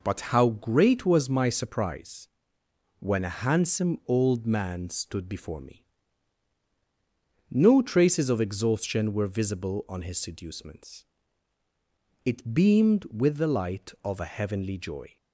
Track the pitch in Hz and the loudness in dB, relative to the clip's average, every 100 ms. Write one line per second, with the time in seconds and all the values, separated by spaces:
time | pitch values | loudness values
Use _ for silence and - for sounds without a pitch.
0 | 101 98 - 123 123 110 - 120 220 254 | -2 -4 2 4 4 2 0 4 4 4
1 | 185 170 131 131 127 - 120 - 95 73 | 2 2 2 0 0 -2 -6 -4 -4 -6
2 | - - - _ _ _ _ _ _ _ | -14 -18 -20 _ _ _ _ _ _ _
3 | 95 98 90 - 117 165 170 - 180 170 | -2 0 -2 -4 0 2 2 0 -2 -2
4 | - 123 131 123 113 110 92 90 87 - | 0 2 4 2 0 0 -2 -6 -8 -8
5 | - 101 90 95 - 78 67 - _ _ | -6 -8 -6 -10 -8 -10 -12 -20 _ _
6 | _ _ _ _ _ _ _ _ _ _ | _ _ _ _ _ _ _ _ _ _
7 | _ _ _ _ _ 120 190 269 247 175 | _ _ _ _ _ 4 6 6 4 4
8 | 175 170 131 113 110 101 113 110 - 113 | 4 4 0 0 0 0 0 0 -2 -2
9 | 107 101 101 101 104 95 95 98 - 92 | 0 0 -2 -2 -2 -4 -4 -6 -6 -10
10 | 87 87 - 80 82 - 76 78 - - | -8 -8 -8 -10 -12 -12 -14 -18 -20 -20
11 | _ _ _ _ _ _ _ _ _ _ | _ _ _ _ _ _ _ _ _ _
12 | _ _ 127 120 113 117 202 208 220 208 | _ _ -4 -4 -2 2 4 6 4 2
13 | - 107 139 147 156 120 90 95 - - | -2 -2 -2 0 -2 0 -2 -6 -12 -10
14 | 101 98 85 - 104 101 95 95 85 71 | -8 -6 -8 -6 -4 -4 -4 -6 -8 -10
15 | 64 _ _ | -12 _ _